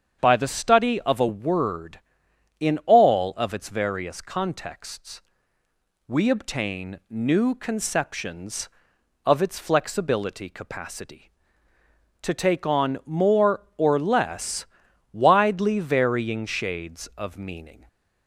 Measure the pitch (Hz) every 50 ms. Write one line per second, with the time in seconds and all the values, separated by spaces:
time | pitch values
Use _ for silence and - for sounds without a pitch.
0 | _ _ _ _ - 123 123 110 131 - - - - - 226 233 226 247 240 202
1 | - - 135 110 123 117 104 98 113 156 180 175 135 107 90 82 82 85 - -
2 | _ _ _ _ _ _ _ _ _ _ _ _ 151 156 151 - _ - 214 240
3 | 220 147 110 95 90 95 - - 117 101 107 104 - - 104 110 104 101 98 95
4 | 90 85 80 - - - - 185 190 185 - - - 82 78 _ - - - -
5 | _ - - - _ _ _ _ _ _ _ _ _ _ _ _ _ _ _ _
6 | _ - 117 147 196 247 262 208 - - - 139 107 101 95 92 95 92 98 -
7 | _ _ 110 110 113 127 156 196 233 254 262 - - - 220 214 - - - 170
8 | 143 _ - - - 92 82 85 92 104 - - - - _ _ _ _ _ _
9 | _ _ _ _ _ - 143 143 185 185 - - - - 160 151 - - - -
10 | 180 147 123 107 101 95 - - 101 90 _ - - _ - 98 85 - - -
11 | 92 - 76 - _ _ _ _ _ _ _ _ _ _ _ _ _ _ _ _
12 | _ _ _ _ - - 170 - - 185 180 165 - 156 151 139 139 135 135 -
13 | _ 156 156 170 185 202 214 214 208 202 202 - _ _ _ - 156 151 143 143
14 | 147 190 240 240 139 80 85 - - - - - - _ _ _ _ _ _ _
15 | _ _ - 107 120 156 180 202 208 208 196 180 202 208 214 208 175 139 143 131
16 | 127 123 120 120 117 113 113 110 110 104 - - 113 95 90 85 85 85 82 -
17 | - - _ - 104 98 85 95 98 95 90 82 80 76 - - - _ _ _
18 | _ _ _ _ _